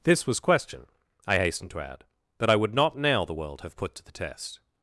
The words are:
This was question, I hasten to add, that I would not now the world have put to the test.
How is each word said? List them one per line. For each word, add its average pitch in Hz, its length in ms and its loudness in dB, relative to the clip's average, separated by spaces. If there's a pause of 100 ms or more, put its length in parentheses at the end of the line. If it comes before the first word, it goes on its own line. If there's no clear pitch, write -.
This 165 220 2
was 120 140 -2
question, - 480 -2 (400)
I 98 100 2
hasten 92 320 -2
to 85 100 -10
add, 67 260 -14 (340)
that 110 100 6
I 110 60 10
would 107 180 0
not 143 240 2
now 139 260 2
the 82 120 -4
world 76 300 -8
have 85 120 -14
put - 220 -8
to - 80 -20
the - 80 -20
test. - 480 -12 (220)